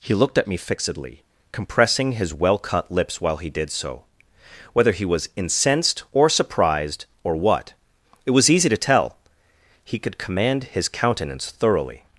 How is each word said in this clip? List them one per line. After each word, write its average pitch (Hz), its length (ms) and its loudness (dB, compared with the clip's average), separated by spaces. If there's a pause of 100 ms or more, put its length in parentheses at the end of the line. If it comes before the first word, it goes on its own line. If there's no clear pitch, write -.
He 110 120 0
looked 120 240 2
at - 80 -2
me 95 100 -4
fixedly, - 640 -8 (280)
compressing 123 600 0
his 95 200 -4
well 90 260 2
cut - 320 -4
lips 87 300 -2
while 80 160 -2
he 78 140 -8
did 78 200 -6
so. 64 340 -10 (680)
Whether 120 200 4
he 92 120 -4
was 87 320 0
incensed 135 680 0 (100)
or 147 160 6
surprised, 76 760 0 (180)
or 85 140 -2
what, 85 380 0 (520)
it - 40 -2
was 127 200 4
easy 170 200 4
to 110 80 2
tell: 98 400 0 (680)
he - 140 -8
could - 200 -6
command 123 460 0
his 92 240 -4
countenance 85 600 -2
thoroughly. 78 560 -2 (140)